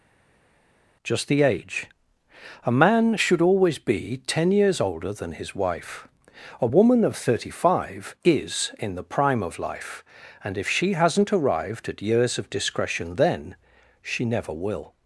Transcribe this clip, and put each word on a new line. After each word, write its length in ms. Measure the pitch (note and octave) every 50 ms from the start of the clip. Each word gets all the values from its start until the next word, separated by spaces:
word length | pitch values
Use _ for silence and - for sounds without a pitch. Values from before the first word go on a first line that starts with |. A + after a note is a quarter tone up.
| _ _ _ _ _ _ _ _ _ _ _ _ _ _ _ _ _ _ _ _ _
"Just 240 | - A#2 - -
the 160 | - D3 C#3+ D3
age; 440 | C3+ G2+ - - - - - - - _ _ _ _ _ _ _ _ _ - - - - - -
a 60 | B2+
man 460 | A#2+ B2+ D#3 F#3+ A3+ A#3 A3+ A3+ A3
should 240 | - - - F3+ D#3+
always 380 | E3+ F3+ G3 F#3+ F#3 F3 C#3 -
be 420 | _ - G#2+ F2+ F#2 F#2+ B2 C3+ _
ten 240 | - - D3+ E3 F3+
years 300 | G3 G#3 G3+ G3 F3 -
older 320 | G#2+ F#2+ E2+ D#2+ - F#2 G#2
than 200 | - G2 E2+ D#2
his 220 | - F#2 - -
wife. 520 | F#2+ F#2+ F2+ E2+ D2+ - - - - - - _ _ _ - _ - - - - -
A 60 | C3
woman 400 | A#2 A#2+ F3 A3 A#3+ B3+ A#3+ G#3
of 120 | D3 A2
thirty 340 | - - - A#2 G2+ - -
five 640 | - - - F3 F#3 A#2+ E2 - - F#2+ G2 - - _ _
is 480 | F3 D#3 G#2+ - - - - - - - -
in 160 | A#2+ G#2 F2+
the 80 | F2
prime 400 | F2 _ - - C#3+ C#3 C3 A2+
of 160 | F#2 E2 - -
life, 460 | E2 D#2 D#2 - - - - - _ _ - - - - - - -
and 120 | G#2+ F#2
if 120 | G#2 F#2 -
she 240 | - - E3+ F#3+
hasn't 400 | G3+ D3+ E3 E3+ - G3 G3+ G3+
arrived 560 | G#3+ F#3 C#3+ A#2+ F2 D#2+ D#2+ F#2 A2+ - - -
at 140 | - -
years 360 | G2 G#2+ A2+ A#2 B2 A#2+ - -
of 120 | G#2+ _
discretion 640 | - G2+ - - - - G2 - - - F2 E2+ F2
then, 420 | G2+ C#3+ F3 B2+ D#2 D2 F2 G2+ _ _ _ _ _ _ _ _ _
she 220 | _ - - - B2
never 280 | A2+ A#2 G#2 - -
will. 400 | D#2 D#2+ F2+ G#2 G2+ D#2 - - _ _ _